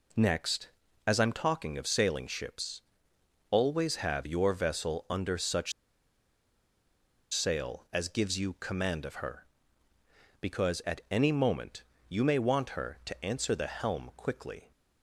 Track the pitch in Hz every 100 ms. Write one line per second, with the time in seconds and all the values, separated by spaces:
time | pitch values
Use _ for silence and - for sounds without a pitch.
0 | _ - 107 80 - - - _ _ _
1 | - 107 113 - 160 160 80 71 67 -
2 | 101 71 65 - - - - - _ _
3 | _ _ _ _ _ 104 135 160 165 -
4 | 87 71 71 85 98 92 85 78 82 80
5 | - 90 95 90 - 87 - - _ _
6 | _ _ _ _ _ _ _ _ _ _
7 | _ _ _ - - 80 64 60 _ 90
8 | 87 - 101 92 95 85 - 95 92 80
9 | 71 - - - - _ _ _ _ _
10 | _ _ - _ 98 - 92 85 - -
11 | - 101 147 143 131 71 57 - - _
12 | _ 95 139 147 117 139 127 - 62 -
13 | - - 90 120 - 92 71 - 117 78
14 | 62 - - - - - - _ _ _